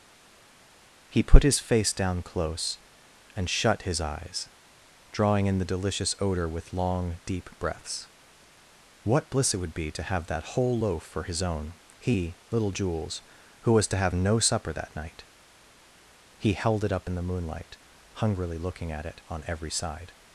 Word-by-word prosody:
He - - +4
put - - +8
his 140 -3 +6
face 110 -5 +4
down 90 -2 -1
close, 80 -1 -2 0.6
and 90 - -2
shut - - +3
his - - 0
eyes, - - -5 0.6
drawing 105 -1 +4
in 95 -1 +3
the 95 0 -1
delicious 95 0 +1
odor 95 -4 +1
with 85 +2 -8
long, 90 -1 -1
deep 90 -3 -6
breaths. - - -5 1.0
What - - +3
bliss 135 -3 +4
it - - -1
would 90 -4 -6
be 80 -3 -4
to - - -6
have 90 -4 -2
that 80 -1 -4
whole 125 +4 +1
loaf 105 -8 0
for - - -7
his 90 +2 -2
own, 80 -2 -3 0.3
he, 90 -2 0
little 110 -4 +1
Jules, 90 -4 -3 0.4
who 115 - +5
was 105 -5 +7
to - - -1
have 90 -2 +2
no 100 +6 +4
supper 105 - +4
that - - -8
night! 80 +2 -11 1.1
He - - +3
held 110 -2 +1
it 105 - +1
up 90 -1 -2
in 90 - -3
the 90 - -4
moonlight, 85 -2 -6 0.4
hungrily 90 -6 -1
looking 85 -1 -6
at 75 +1 -7
it 80 - -10
on 80 -2 -8
every 80 -3 -6
side. - - -4
90 Hz, 170 wpm, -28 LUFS, 85-100 Hz, 1.1 s, put